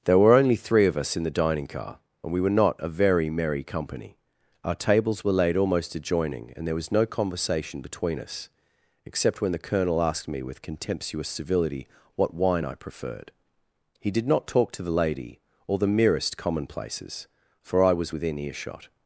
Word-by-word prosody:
There 90 +1 +7
were 105 +4 +10
only 130 -1 +7
three 110 -2 +4
of 85 -4 -1
us 70 - -1
in - - -2
the 80 -1 -4
dining 80 -4 +1
car, - - -10 0.2
and 85 - -6
we 90 - +1
were 100 +2 +2
not 105 -3 +5
a 80 - -5
very 85 -1 +3
merry 80 -3 -2
company. - - -9 0.5
Our - - -1
tables 110 -1 +2
were 95 -2 +2
laid 85 -1 +3
almost 90 -3 +1
adjoining, 80 -5 -3
and 80 - -7
there 80 - -1
was 80 0 -5
no 110 +2 +4
conversation 90 - -3
between - - -4
us, - - -9 0.6
except - - 0
when - - +1
the 85 - -3
Colonel 90 -3 0
asked 80 0 -1
me 70 -4 -5
with 65 +1 -11
contemptuous 80 -1 -6
civility 80 -7 -2 0.3
what - - +1
wine 90 -1 +1
I - - -6
preferred. - - -11 0.7
He - - -2
did 115 +3 -1
not 155 - +2
talk 120 -3 +2
to 95 - -8
the 85 -1 0
lady, 75 -7 -3 0.3
or 100 - 0
the 100 +1 +2
merest 115 0 +3
commonplaces, 80 -5 -6 0.3
for 90 +1 +2
I 95 - +7
was 85 -2 -2
within 80 -1 -4
earshot. 70 -1 -9
85 Hz, 190 wpm, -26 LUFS, 80-100 Hz, 0.7 s, were